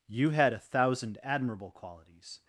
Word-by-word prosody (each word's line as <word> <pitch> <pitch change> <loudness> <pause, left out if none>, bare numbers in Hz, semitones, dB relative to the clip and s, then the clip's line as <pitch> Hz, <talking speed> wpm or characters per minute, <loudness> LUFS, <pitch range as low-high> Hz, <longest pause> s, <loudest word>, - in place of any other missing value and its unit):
You 130 +9 +1
had 150 -5 +4
a 110 - -7
thousand 125 -4 -1
admirable 120 -8 -4
qualities. 85 -1 -17
120 Hz, 145 wpm, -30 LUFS, 100-130 Hz, -, had